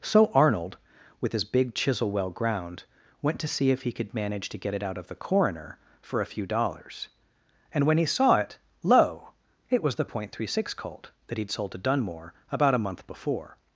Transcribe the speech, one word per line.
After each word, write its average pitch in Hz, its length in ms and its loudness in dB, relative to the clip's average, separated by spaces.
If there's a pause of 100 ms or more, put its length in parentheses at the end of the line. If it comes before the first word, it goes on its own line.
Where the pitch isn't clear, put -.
So 214 320 6
Arnold, 107 440 4 (420)
with 113 120 -2
his 107 120 -2
big 127 320 2
chisel 117 360 0
well 95 200 -2
ground, 90 520 -4 (380)
went 147 180 -2
to 160 80 -2
see 135 220 2
if 131 140 0
he 123 80 -2
could 110 220 -6
manage 104 360 -4
to - 80 -10
get 98 160 -4
it 98 100 -4
out 95 140 -4
of 90 100 -10
the - 80 -12
coroner 104 600 0 (240)
for 117 200 -2
a 98 40 0
few 101 200 -6
dollars. 98 640 -4 (680)
And 143 120 2
when 156 140 4
he 165 80 2
saw 240 300 4
it, 104 200 -4 (260)
lo! 135 460 4 (400)
it 233 140 2
was 139 120 0
the 143 100 0
point 107 260 -8
three 110 160 -6
six - 260 -4
Colt - 380 -10 (160)
that - 100 -6
he'd 107 140 -4
sold 101 200 -4
to - 60 -12
Dunmore 95 560 -2 (180)
about 139 220 4
a 117 100 2
month 95 240 -6
before." 82 500 -6 (180)